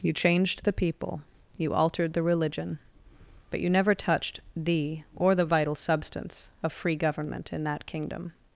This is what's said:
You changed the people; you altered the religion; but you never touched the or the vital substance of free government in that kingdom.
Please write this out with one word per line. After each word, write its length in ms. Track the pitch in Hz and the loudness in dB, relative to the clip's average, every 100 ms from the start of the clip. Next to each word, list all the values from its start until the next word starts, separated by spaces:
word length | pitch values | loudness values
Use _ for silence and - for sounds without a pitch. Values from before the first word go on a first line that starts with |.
You 120 | 170 | 0
changed 520 | 156 175 175 185 - | 2 4 4 2 0
the 80 | - | -2
people; 480 | - 170 - 185 160 - - - - | 0 -2 -2 -6 -6 -12 -20 -20 -6
you 160 | 160 | -2
altered 380 | - 165 - 165 | 2 2 2 0
the 100 | 165 | 0
religion; 560 | 165 170 156 160 170 160 - - - - - - - | 2 2 0 -2 -6 -8 -10 -20 -20 -20 -20 -20 -8
but 80 | - | -2
you 100 | 175 | 2
never 240 | 185 196 | 4 4
touched 460 | 202 - 165 - - - | 2 2 0 0 -10 -10
the 480 | 165 160 165 147 160 - | -4 0 0 0 -6 -12
or 200 | - 185 | 2 4
the 100 | 185 | 4
vital 300 | 165 165 147 | 4 2 2
substance 760 | 151 - 156 - - - - - _ | -2 0 0 0 -6 -8 -10 -14 _
of 100 | 160 | -6
free 220 | - 180 | -2 -2
government 580 | 156 160 151 151 127 - | 2 0 0 -4 -6 -6
in 120 | 160 | -4
that 200 | 151 147 | -2 -4
kingdom. 460 | - 156 151 - 175 _ _ | -6 -6 -4 -6 -8 _ _